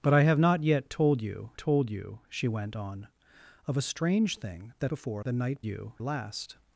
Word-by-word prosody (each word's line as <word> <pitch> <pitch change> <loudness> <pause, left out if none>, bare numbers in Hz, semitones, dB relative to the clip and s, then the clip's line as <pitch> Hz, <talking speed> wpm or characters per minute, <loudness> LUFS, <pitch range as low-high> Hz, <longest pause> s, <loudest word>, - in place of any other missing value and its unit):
But 145 - +5
I 145 0 +9
have 155 0 +6
not 170 0 +6
yet 145 -3 +3
told 145 -6 +3
you 110 +1 -7
told 145 -6 +2
you," 105 +1 -9
she 125 - -2
went 110 0 -4
on, 100 0 -9 0.6
"of 140 - -2
a 140 - +2
strange 180 - +1
thing 100 +2 -11
that 135 - -1
before 125 -8 -6
the 125 - -3
night 125 +1 -2
you 110 +1 -7
last! 120 -6 -6
125 Hz, 195 wpm, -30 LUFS, 105-145 Hz, 0.6 s, I